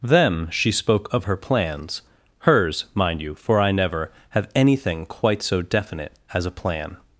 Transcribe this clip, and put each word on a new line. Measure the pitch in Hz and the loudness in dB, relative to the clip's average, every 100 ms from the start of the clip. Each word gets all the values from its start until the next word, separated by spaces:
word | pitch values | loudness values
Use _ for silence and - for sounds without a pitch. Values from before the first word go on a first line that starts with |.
Them | 120 165 139 82 80 | 4 4 4 0 -4
she | - 117 | -2 -2
spoke | - - 107 - | 0 2 0 0
of | 123 | -4
her | 101 92 | -2 -6
plans | - 127 82 73 78 - _ _ _ _ | -2 -2 0 -6 -10 -14 _ _ _ _
hers, | - 135 85 78 - | 2 4 2 -4 -6
mind | 104 90 82 | -2 0 -2
you, | 76 | -8
for | 76 - 107 | -8 0 2
I | 101 | 4
never | 98 92 82 78 - _ | 2 0 -2 -6 -12 _
have | 107 90 | -4 -2
anything | 139 135 139 98 80 80 | 2 4 4 0 -6 -8
quite | - 110 104 | -2 0 0
so | - 92 | -2 -4
definite | 90 107 104 80 73 _ _ | 0 -4 -4 -10 -12 _ _
as | 90 87 | -4 -4
a | |
plan. | - - 80 78 87 _ | -6 -6 -6 -8 -14 _